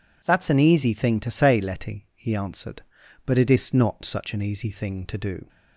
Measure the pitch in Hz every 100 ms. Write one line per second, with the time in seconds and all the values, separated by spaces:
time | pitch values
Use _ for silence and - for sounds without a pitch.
0 | _ _ - 180 - 139 151 170 120 107
1 | 123 110 117 - 143 117 95 92 - 101
2 | _ _ 120 107 98 87 - - - _
3 | _ _ - 127 123 127 - 131 110 -
4 | - - - 104 101 104 110 - 104 95
5 | 92 104 98 87 - _ _